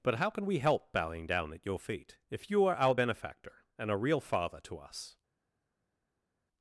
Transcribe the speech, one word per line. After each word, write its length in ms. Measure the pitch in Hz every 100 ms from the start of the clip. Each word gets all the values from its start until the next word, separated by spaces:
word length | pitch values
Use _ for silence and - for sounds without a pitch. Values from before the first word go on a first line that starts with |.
But 120 | 127
how 140 | 117 196
can 160 | 214
we 140 | 202 175
help 320 | 147 131 _
bowing 360 | - 82 82 82
down 260 | 87 78
at 120 | 82
your 140 | 98 92
feet 420 | - 104 - - _
if 200 | 110 -
you 160 | 202
are 100 | 190
our 200 | - 131
benefactor, 720 | 123 120 107 78 - - - _ -
and 120 | 110
a 60 | 101
real 240 | 131 151
father 400 | - 98 85 73
to 180 | - 78
us? 380 | 69 - - - _ _ _ _ _ _ _ _ _ _ _ _ _ _